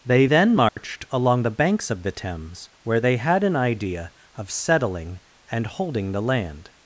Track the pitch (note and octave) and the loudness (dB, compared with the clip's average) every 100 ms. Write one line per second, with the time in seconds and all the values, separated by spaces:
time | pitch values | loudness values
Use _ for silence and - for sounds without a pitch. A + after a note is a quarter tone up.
0 | A#2+ B2 C3+ D3+ G#3 G#3+ A2+ - - - | 4 4 6 6 6 4 4 0 -14 -14
1 | - C3 B2+ B2 A#2 A2 D#3+ G#3 - G2 | -6 0 2 2 0 0 0 0 -2 -4
2 | F#2+ - F#2+ E2+ D#2+ F2 - _ A#2 A2+ | -4 -6 -8 -8 -10 -16 -20 _ -2 2
3 | B2 B2 C#3+ F#3 G3+ D3+ B2 A2 G2+ F2 | 2 0 0 2 2 2 0 0 -4 -6
4 | E2 _ _ - G2 - - D#3+ A#2+ F2+ | -8 _ _ -14 -8 -6 2 2 2 -4
5 | E2 F#2 _ _ - A2+ A#2 - F#3 A#2+ | -8 -12 _ _ -6 -4 -4 -4 -4 -4
6 | G2 G2 A2+ C3 F2 D2+ - _ | -4 -2 -2 -2 -4 -10 -20 _